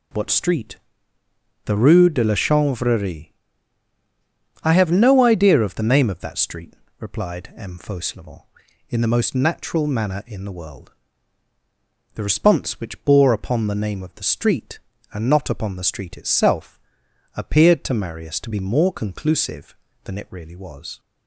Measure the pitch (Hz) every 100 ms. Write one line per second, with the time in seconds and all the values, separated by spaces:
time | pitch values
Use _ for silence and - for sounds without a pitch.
0 | _ 107 104 - - 165 - - _ _
1 | _ _ _ _ _ _ - 104 127 175
2 | 175 143 110 101 - 151 147 127 123 113
3 | 101 80 78 _ _ _ _ _ _ _
4 | _ _ _ _ _ _ 160 170 175 180
5 | 247 269 240 208 202 147 104 - 113 139
6 | 120 87 85 - - 85 85 _ _ _
7 | 110 113 90 87 - 220 101 87 - 92
8 | - - 80 76 _ _ _ _ _ 117
9 | 117 120 - 131 147 - - 165 151 123
10 | 104 95 - 98 101 90 80 69 85 _
11 | _ _ _ _ _ _ _ _ _ _
12 | _ - 104 - 208 160 - - 113 -
13 | - 139 135 113 - 120 107 104 107 98
14 | 92 - - - 220 147 _ - _ _
15 | _ 104 117 147 - 120 107 92 90 -
16 | 92 - - - 208 90 - _ _ _
17 | _ _ _ - - 151 165 165 - 120
18 | 92 82 80 - 117 104 95 123 180 -
19 | 101 - 151 156 - 80 - _ _ _
20 | - 95 - 92 80 87 92 69 - -
21 | _ _